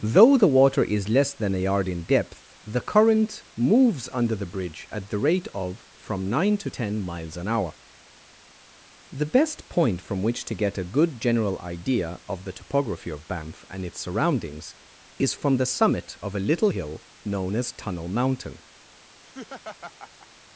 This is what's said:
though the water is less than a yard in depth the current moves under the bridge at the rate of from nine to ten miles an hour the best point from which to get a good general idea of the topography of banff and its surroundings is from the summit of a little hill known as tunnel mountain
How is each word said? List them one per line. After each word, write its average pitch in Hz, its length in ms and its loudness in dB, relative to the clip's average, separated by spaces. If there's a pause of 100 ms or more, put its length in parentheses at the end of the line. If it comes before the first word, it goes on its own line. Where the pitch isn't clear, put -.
though 185 320 8
the 240 120 6
water 135 360 6
is 104 260 0
less 131 260 2
than 101 180 0
a 92 60 0
yard 95 280 2
in 87 180 -4
depth - 600 -2
the 110 160 -2
current 220 640 2 (120)
moves 185 560 4
under 120 240 0
the 95 120 -4
bridge 90 440 -6
at 101 180 -8
the 104 100 -2
rate 170 340 0
of 95 420 -6
from 95 320 -4
nine 175 300 2
to - 140 -6
ten 107 320 -4
miles 85 360 -6
an 90 120 -4
hour 104 260 -2 (1400)
the 147 140 -2
best 277 420 2
point 117 340 2
from 95 220 -4
which 117 220 -2
to 110 100 -6
get 101 240 -2
a 90 60 -4
good 131 360 0
general 113 380 0
idea 87 680 -2
of 95 160 -6
the 95 80 -6
topography 113 580 -4
of 76 160 -8
banff 80 420 -8
and 95 160 -6
its 85 140 -8
surroundings 90 800 -4 (420)
is 135 140 0
from 139 240 0
the 127 80 0
summit 131 580 0
of 98 100 -6
a 98 120 -2
little 175 240 2
hill 78 380 -4 (200)
known 98 320 -2
as 123 160 -4
tunnel 87 380 -6
mountain 120 540 -2 (1900)